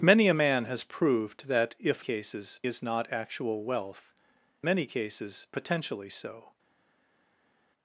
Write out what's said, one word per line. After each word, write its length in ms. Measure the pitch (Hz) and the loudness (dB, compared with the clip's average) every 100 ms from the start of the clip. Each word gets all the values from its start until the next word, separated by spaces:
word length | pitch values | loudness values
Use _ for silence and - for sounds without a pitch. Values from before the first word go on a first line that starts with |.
Many 240 | 165 220 202 | 8 8 8
a 60 | |
man 320 | 156 147 131 | 6 4 4
has 180 | 117 123 | 0 -6
proved 640 | - - 160 117 107 - 135 | -6 0 2 4 0 -8 0
that 280 | 123 117 - | 2 2 0
if 240 | 156 135 | -2 -2
cases 640 | - 110 104 107 98 - 123 | -2 -4 -4 -8 -8 -6 -4
is 160 | 117 | -4
not 280 | 120 117 117 | -2 -2 -2
actual 540 | 117 113 - 120 110 | -6 -6 -4 -2 -2
wealth, 480 | 110 123 98 95 - _ _ _ _ _ | -2 -4 -4 -12 -20 _ _ _ _ _
many 240 | 156 190 - | 0 0 0
cases, 600 | 127 107 - 104 - - | -4 -4 -6 -8 -10 -8
potentially 580 | 139 - 170 156 107 98 | -8 -2 -2 -2 -8 -8
so. 440 | - 110 110 - _ _ _ _ _ _ _ _ _ _ _ _ _ | -10 -10 -14 -20 _ _ _ _ _ _ _ _ _ _ _ _ _